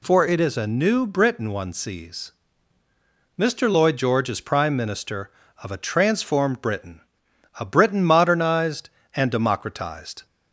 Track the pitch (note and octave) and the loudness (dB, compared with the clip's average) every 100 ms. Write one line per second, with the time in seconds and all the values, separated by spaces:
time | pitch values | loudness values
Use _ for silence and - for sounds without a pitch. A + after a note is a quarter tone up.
0 | - F3+ D#3+ E3+ E3 B2 G#2+ A#2 E3+ B3+ | 4 2 4 2 0 -2 -4 0 0 0
1 | A#3+ F#3 A3+ A#3 A2 G2+ F#2+ - - F2+ | -2 0 0 0 -6 -4 -6 -8 -10 -10
2 | E2 - - _ _ _ _ _ _ _ | -12 -14 -16 _ _ _ _ _ _ _
3 | _ _ _ - A#3 - A#3+ E3 D#3+ C#3 | _ _ _ -2 -2 0 2 4 4 2
4 | B2+ C3 C3 G#2+ - C#3+ D3+ C3+ A2 G2+ | 0 0 0 -8 -2 0 0 0 -4 -6
5 | - G2+ G2+ _ _ _ G2+ F#2+ - - | -8 -10 -10 _ _ _ -12 -10 -2 0
6 | G#3 A3 - C#3+ C#3 B2+ A#2 G2+ E2+ E2 | 2 0 -2 0 0 -2 -4 -4 -8 -20
7 | _ _ _ _ _ - G2 D3+ G#3+ G3 | _ _ _ _ _ -12 0 4 4 2
8 | F3 D#3+ E3+ E3+ E3 E3 E3 C#3+ - _ | 4 6 6 2 2 0 -2 -6 -14 _
9 | _ - C3 A#2 A2+ G2 A2 - E2+ D#2+ | _ -2 0 2 2 0 -4 -8 -10 -10
10 | - - _ _ _ | -16 -18 _ _ _